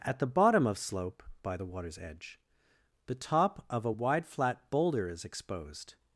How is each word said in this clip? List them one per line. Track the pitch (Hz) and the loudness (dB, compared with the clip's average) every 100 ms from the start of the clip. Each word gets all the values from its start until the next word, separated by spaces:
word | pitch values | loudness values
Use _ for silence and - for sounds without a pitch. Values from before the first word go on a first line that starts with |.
At | - 131 | -4 -2
the | 135 | 0
bottom | 156 214 220 120 | 6 6 6 4
of | 101 | 0
slope, | - 98 90 - - - | -4 -4 -4 -6 -16 -8
by | 98 | -6
the | 90 | -4
water's | 92 92 85 82 | -6 -6 -8 -10
edge, | 82 78 - - _ _ _ _ _ _ - | -12 -12 -16 -18 _ _ _ _ _ _ -8
the | |
top | 127 - 156 196 - - | -8 2 4 4 0 -6
of | 120 | -2
a | 113 | -2
wide | 110 123 156 165 | 0 2 0 -2
flat | - 127 117 _ | 0 0 0 _
boulder | 143 170 131 90 | 2 2 2 -2
is | 85 | -6
exposed. | - - - 92 76 76 - - _ | -10 -12 -8 -8 -8 -14 -18 -20 _